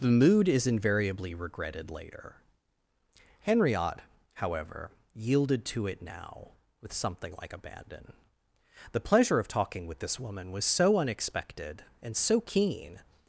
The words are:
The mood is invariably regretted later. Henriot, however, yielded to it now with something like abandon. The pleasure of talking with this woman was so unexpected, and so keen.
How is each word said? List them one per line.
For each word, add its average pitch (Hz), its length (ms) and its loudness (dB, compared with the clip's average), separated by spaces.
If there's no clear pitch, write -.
The 131 60 2
mood 175 420 6
is 131 160 2
invariably 101 680 0
regretted 80 560 -8
later. 82 460 -14
Henriot, 120 580 2
however, 80 560 -4
yielded 131 520 2
to 110 200 -4
it 95 160 -6
now 85 520 -14
with 110 100 -14
something 90 480 -6
like - 140 -12
abandon. - 640 -16
The 117 80 0
pleasure 208 380 4
of - 100 -4
talking 92 380 -2
with 82 120 -10
this - 180 -6
woman 98 360 -10
was 98 100 -6
so 196 340 4
unexpected, 85 880 -4
and 117 140 -8
so 226 240 2
keen. 123 640 -2